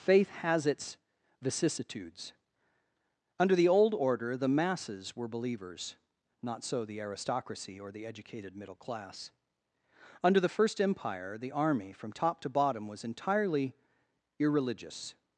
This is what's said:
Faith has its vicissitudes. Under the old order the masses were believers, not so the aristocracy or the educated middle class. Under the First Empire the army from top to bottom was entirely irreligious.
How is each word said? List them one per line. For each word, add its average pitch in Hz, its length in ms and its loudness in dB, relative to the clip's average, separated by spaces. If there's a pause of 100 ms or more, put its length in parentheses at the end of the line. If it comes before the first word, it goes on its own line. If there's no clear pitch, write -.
Faith 196 300 6
has 165 340 0
its - 320 -2 (460)
vicissitudes. - 880 -4 (1040)
Under 190 160 4
the 175 140 6
old 208 260 6
order 127 440 0
the 131 100 0
masses 139 720 -2
were 120 100 -6
believers, 113 720 -8 (440)
not 117 220 -6
so 120 220 -2
the 107 160 -8
aristocracy 104 800 -6
or 101 100 -12
the 107 160 -12
educated 104 480 -12
middle 98 220 -12
class. 107 540 -10 (920)
Under 190 160 6
the 180 80 4
First 214 320 2
Empire 107 580 -2
the 127 140 -8
army 143 400 0
from 104 220 -12
top 165 300 0
to 156 60 -4
bottom 127 380 2
was 107 160 -10
entirely 151 720 0 (640)
irreligious. 135 760 0 (220)